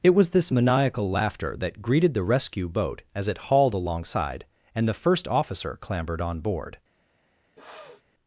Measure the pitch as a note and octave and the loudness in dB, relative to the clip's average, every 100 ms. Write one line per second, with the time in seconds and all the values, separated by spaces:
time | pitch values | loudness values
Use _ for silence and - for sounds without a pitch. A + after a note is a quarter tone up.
0 | F3+ F3+ F3+ F#3 - B2+ B2 B2+ C3+ A#2+ | 6 6 4 2 2 4 4 4 2 0
1 | G2 F#2+ G#2 - D2+ - F2+ G2+ A2+ C#3+ | -2 0 -2 -2 -8 -4 -6 -6 0 4
2 | F3 A2+ F#2 C3 - - F2 F#2+ E2 A#1 | 4 2 2 0 0 -4 -4 -2 -4 -6
3 | _ G2+ G2+ F#2 - C#3 C#3 G2 F2 E2+ | _ -6 -4 -6 2 4 4 0 -4 -4
4 | E2 G#2+ D2 C2 - _ _ A2+ A2+ G#2 | -4 -4 -4 -8 -16 _ _ -2 -2 0
5 | F3 F3+ - B2+ D#3 F#2 D2+ - - F#2 | 0 0 0 -2 -2 -6 -6 -10 -6 -6
6 | D#2+ E2 E2+ E2 G#2 E2+ - - _ _ | -4 -4 -4 -4 -4 -4 -8 -16 _ _
7 | _ _ _ _ _ - - D#5 C#5+ G#4+ | _ _ _ _ _ -20 -20 -20 -20 -20
8 | _ _ | _ _